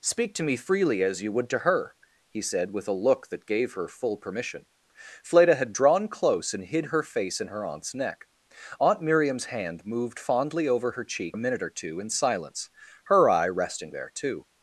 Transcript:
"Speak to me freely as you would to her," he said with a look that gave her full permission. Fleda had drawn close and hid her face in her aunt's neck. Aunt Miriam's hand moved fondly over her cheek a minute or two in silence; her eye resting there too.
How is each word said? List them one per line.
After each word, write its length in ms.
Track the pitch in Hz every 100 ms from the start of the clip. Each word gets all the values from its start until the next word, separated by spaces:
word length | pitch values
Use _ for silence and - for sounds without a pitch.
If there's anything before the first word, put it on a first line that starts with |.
"Speak 300 | - - 240
to 100 | -
me 140 | 156 123
freely 460 | - 190 175 104
as 180 | 95 92
you 100 | 104
would 160 | 107 123
to 80 | 127
her," 360 | 170 175 - _ _ _ _
he 140 | 110
said 300 | 98 92 92
with 160 | 101 92
a 140 | 95
look 260 | 117 135 -
that 180 | 90
gave 280 | - 107 123
her 140 | 95 85
full 300 | - 120 104
permission. 480 | 98 95 - 73 _ _ _ - - -
Fleda 300 | - 170 175
had 180 | 139 123
drawn 360 | 98 139 180 214
close 480 | - 160 113 -
and 80 | 110
hid 240 | 92 160 156
her 160 | 160
face 360 | 147 117 95 -
in 100 | 98
her 140 | 104
aunt's 300 | 95 76 -
neck. 320 | 127 120 - - _ _ - - -
Aunt 240 | 151 208
Miriam's 420 | 156 156 147 127
hand 400 | - 120 87 85
moved 320 | 95 120 120 -
fondly 500 | - 123 147 160 151
over 260 | 123 120
her 100 | 123
cheek 340 | 113 - 87
a 60 | 104
minute 240 | 123 120
or 100 | 85
two 300 | - 87 82
in 80 | 107
silence; 600 | - 135 101 73 - - _ - -
her 240 | - 196 135
eye 200 | 87 87
resting 420 | 92 90 - 80
there 200 | 69 67
too. 320 | - 143 87 - _